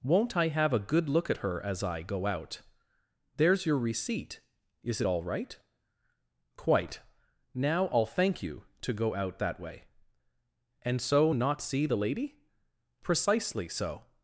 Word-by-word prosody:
Won't 185 - +3
I 170 -2 +4
have 155 -2 +2
a 120 - +4
good 150 +10 +1
look 165 +4 +2
at - - +1
her 90 -4 -3
as 100 -3 -3
I 85 -2 -2
go 95 +2 -4
out! 100 - -4 0.8
There's 185 +5 +5
your 150 -3 +3
receipt; 115 -2 -3 0.4
is 120 -2 -3
it - - +2
all 90 -3 +1
right?" 90 - -5 1.0
"Quite. - - +1 0.5
Now 155 +8 +2
I'll 120 -8 +3
thank 185 - +1
you - - -8 0.2
to 125 - -2
go 110 -1 -1
out 95 -2 -4
that - - -2
way." - - -12 1.0
"And 125 0 -1
so 145 +6 +5
not 145 +2 +1
see 140 +3 0
the 155 - +1
lady?" 255 - -3 0.6
"Precisely 185 - +1
so." - - -5
130 Hz, 155 wpm, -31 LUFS, 105-165 Hz, 1.0 s, There's